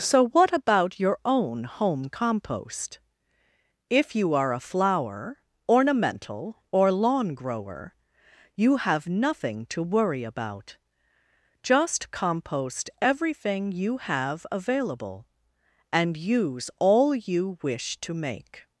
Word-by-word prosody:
So 255 -3 +6
what 355 +9 +6
about 205 - +2
your 195 0 +1
own 215 - 0
home 135 - -2
compost? 230 +4 -4 0.9
If 275 +2 +2
you 190 -7 +1
are 135 -2 +2
a 120 - -2
flower, 175 - -1 0.3
ornamental, 225 - +2
or 195 0 +5
lawn 220 - +1
grower, 115 -8 -9 0.6
you 245 +8 +4
have 155 - 0
nothing 180 - -2
to 165 - -4
worry 175 - +1
about. 110 -3 -9 0.8
Just 285 +7 +2
compost 165 -8 -3
everything 250 -9 0
you 195 +7 -2
have 140 - -3
available 180 - -4 0.7
and 170 0 +2
use 170 - -1
all 230 +10 +6
you 190 -6 -3
wish 130 -4 -4
to 170 - -7
make. 140 - -8
185 Hz, 110 wpm, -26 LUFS, -, 0.9 s, So